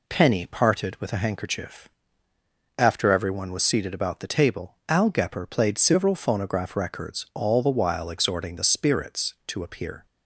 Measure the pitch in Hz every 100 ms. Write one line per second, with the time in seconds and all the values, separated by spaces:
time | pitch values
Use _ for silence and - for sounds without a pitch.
0 | _ - 151 95 85 - 113 104 98 -
1 | 95 104 110 101 - - 82 - - _
2 | _ _ _ _ _ _ _ - 120 -
3 | 104 95 98 98 95 90 - 117 95 92
4 | 92 82 - - 139 98 92 _ - 160
5 | 220 170 87 - 90 - 107 107 - 170
6 | 196 185 - 104 98 92 90 101 87 -
7 | 85 - - - 107 120 135 131 90 85
8 | 82 85 - 87 85 87 - - 151 113
9 | 71 - - _ - 101 85 - 85 82
10 | _ _